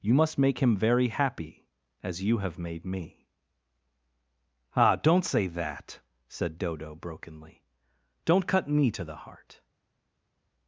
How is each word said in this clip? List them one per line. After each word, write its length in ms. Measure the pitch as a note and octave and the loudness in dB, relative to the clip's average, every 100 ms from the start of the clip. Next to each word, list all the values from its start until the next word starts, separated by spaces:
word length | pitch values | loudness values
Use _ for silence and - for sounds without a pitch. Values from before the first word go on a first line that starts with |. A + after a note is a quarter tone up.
You 120 | G#2 | 4
must 240 | C3+ D#3+ - | 4 4 2
make 200 | C3+ C3 | 0 4
him 160 | B2+ | 2
very 340 | G2+ A2 B2 B2 | 4 2 2 2
happy 580 | - C3+ - D#2 - _ _ _ _ | 0 -2 -2 -12 -12 _ _ _ _
as 220 | F#2+ F2 | -8 -2
you 160 | G2 A2+ | 0 2
have 180 | F#2+ E2 | 0 -4
made 260 | E2+ E2 | -8 -6
me." 440 | F2+ F#2+ E2 _ _ _ _ _ _ _ _ _ _ _ _ _ _ _ _ | -6 -6 -8 _ _ _ _ _ _ _ _ _ _ _ _ _ _ _ _
"Ah, 200 | B2 A2+ | 2 4
don't 280 | F#2 D#3 F3+ | 4 4 2
say 220 | - B2+ | 2 0
that," 540 | F#2 E2+ D#2 C#2+ - - _ _ _ | 0 -4 -6 -8 -14 -20 _ _ _
said 300 | - E2+ D#2+ | -4 -4 -2
Dodo 380 | F2+ D#2 D#2 | -4 -4 -10
brokenly; 680 | D2+ F2 D#2+ - D#2+ E2 - _ _ _ _ _ _ | -10 -10 -10 -14 -16 -18 -20 _ _ _ _ _ _
"don't 240 | - F#3 F#3 | 2 2 2
cut 220 | F#3+ C#3+ | -2 2
me 220 | D3 C3 | 2 2
to 160 | - | 0
the 120 | D#2+ D2+ | -10 -10
heart." 460 | - - _ - _ _ _ _ _ _ _ _ _ _ | -16 -20 _ -20 _ _ _ _ _ _ _ _ _ _